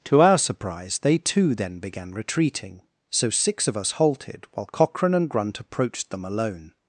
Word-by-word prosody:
To 140 Hz, +2 st, +6 dB
our 190 Hz, +2 st, +8 dB
surprise 95 Hz, -, -3 dB
they 145 Hz, +4 st, +3 dB
too 175 Hz, -4 st, +2 dB
then 90 Hz, -4 st, -7 dB
began 90 Hz, -1 st, -11 dB
retreating, 110 Hz, -, -3 dB, 0.3 s
so 120 Hz, -, +2 dB
six 210 Hz, -, +2 dB
of -, -, -1 dB
us 100 Hz, -2 st, -1 dB
halted 150 Hz, -4 st, -1 dB
while 100 Hz, +1 st, -7 dB
Cochrane 170 Hz, -, +1 dB
and 170 Hz, -3 st, +1 dB
Grunt 105 Hz, -5 st, -3 dB
approached 125 Hz, -3 st, -4 dB
them 95 Hz, -1 st, -9 dB
alone. 95 Hz, -5 st, -6 dB
110 Hz, 175 wpm, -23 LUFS, 95-160 Hz, 0.3 s, our